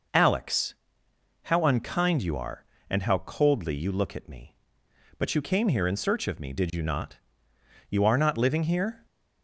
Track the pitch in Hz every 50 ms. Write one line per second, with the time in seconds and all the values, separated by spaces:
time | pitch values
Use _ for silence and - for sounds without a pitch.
0 | _ _ - 160 180 143 87 65 - - - - - - - _ _ _ _ _
1 | _ _ _ _ _ _ _ _ _ - 170 175 165 147 131 117 - - - -
2 | 175 175 170 139 98 85 76 64 60 57 55 - _ _ _ _ _ - - 101
3 | 92 - 98 92 - - - - 151 147 143 113 85 78 73 71 80 98 92 95
4 | 98 - - - - - 69 60 64 - _ _ _ _ _ _ _ _ _ _
5 | _ - - _ 185 - - 151 139 - 185 196 233 214 135 104 87 90 95 -
6 | - 202 226 - - - 80 - 73 67 67 - 92 82 85 85 80 78 76 76
7 | 73 - - _ _ _ _ _ _ _ _ _ _ _ - - _ _ 104 98
8 | 101 107 117 135 156 151 - 113 120 131 139 160 160 156 170 180 185 220 233 -
9 | - _ _ _ _ _ _ _